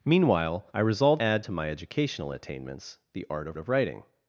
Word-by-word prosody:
Meanwhile 95 - +3
I 110 - -3
resolved 115 +7 +4
add 110 -1 +2
to 105 - -10
my 80 -3 -3
educational 75 - -4
attainments 65 -2 -12 0.2
the - - -9
art 75 +1 -6
of 80 -1 -10
of 80 - -12
writing. 130 0 0
100 Hz, 180 wpm, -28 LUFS, -, 0.2 s, resolved